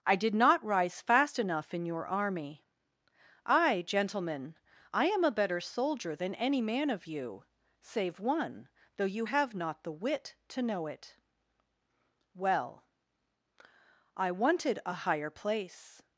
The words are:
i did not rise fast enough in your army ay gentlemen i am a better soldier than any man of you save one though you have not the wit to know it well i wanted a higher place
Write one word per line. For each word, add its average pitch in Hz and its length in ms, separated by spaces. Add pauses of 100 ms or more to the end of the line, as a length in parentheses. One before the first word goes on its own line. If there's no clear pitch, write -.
i 196 100
did 208 180
not 254 300
rise 190 380
fast 269 360
enough 175 360
in 175 120
your 165 220
army 180 560 (840)
ay 269 400
gentlemen 170 680 (380)
i 226 120
am 381 180
a 302 80
better 196 300
soldier 240 540
than 190 200
any 262 260
man 240 280
of 208 180
you 127 360 (360)
save 185 400
one 190 480 (300)
though 202 80
you 208 220
have 240 300
not 165 280
the 165 100
wit 226 420 (140)
to 254 140
know 196 240
it - 300 (1160)
well 180 500 (1300)
i 185 140
wanted 233 540
a 180 80
higher 156 380
place - 720 (140)